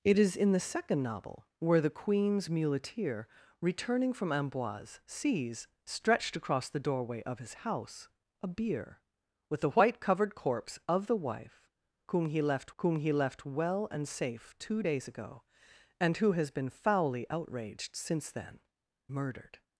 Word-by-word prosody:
It 200 0 +7
is 205 -3 +7
in 205 -1 +5
the 185 - +5
second 340 - -1
novel, 110 -7 -7
where 165 0 +6
the 155 -1 +2
Queen's 205 -1 +2
muleteer, 145 - -1 0.3
returning 245 +9 +1
from 200 -7 -2
Amboise, 130 -7 -3
sees, 135 - -2 0.2
stretched - - +2
across 130 - -1
the 150 - -3
doorway 125 -5 -2
of 125 +2 -6
his 120 -4 -12
house, - - -5 0.3
a 200 - -4
bier, 200 +4 -4 0.5
with 150 - -3
the 155 - +3
white 225 - +7
covered 205 +2 +3
corpse - - -3
of 180 +4 +3
the 235 - +3
wife 220 - -6 0.4
whom 175 -4 +2
he 155 0 +1
left 140 -3 -1
whom 175 -4 +2
he 155 0 +1
left 140 -1 0
well 170 +9 0
and 145 -1 -4
safe 115 -5 -5
two 220 0 -2
days 155 - -1
ago, - - -12 0.6
and 170 -1 +4
who 215 -1 +6
has 165 -6 +1
been 135 -2 -3
foully 150 - +1
outraged 125 -9 -6
since 160 -4 -3
then, - - -10 0.5
murdered. 135 -5 -6
160 Hz, 160 wpm, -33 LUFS, 135-200 Hz, 0.6 s, It